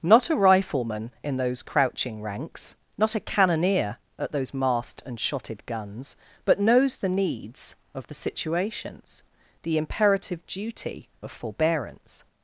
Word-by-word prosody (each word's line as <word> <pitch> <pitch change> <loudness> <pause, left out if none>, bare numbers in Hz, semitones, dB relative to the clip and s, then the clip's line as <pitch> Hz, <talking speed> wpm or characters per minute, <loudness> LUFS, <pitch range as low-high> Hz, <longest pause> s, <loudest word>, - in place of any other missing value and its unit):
Not 225 - +7
a 320 - +3
rifleman 135 - +3
in 140 -3 -2
those 125 -1 0
crouching 125 -5 0
ranks, 105 -1 -3 0.2
not 215 +2 +3
a 220 - 0
cannoneer 180 - +2 0.2
at - - -4
those 140 -3 -3
masked 130 -2 0
and 120 -4 -8
shotted 115 -4 -2
guns, 115 +3 -4 0.3
but - - +4
knows 245 +6 +6
the 190 - -1
needs 180 - -1 0.2
of - - -9
the - - -10
situations, 180 +7 -3 0.4
the 160 -1 0
imperative 195 +1 +1
duty 215 +4 -4
of - - -10
forbearance. 160 -4 -2
155 Hz, 135 wpm, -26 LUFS, 125-195 Hz, 0.4 s, Not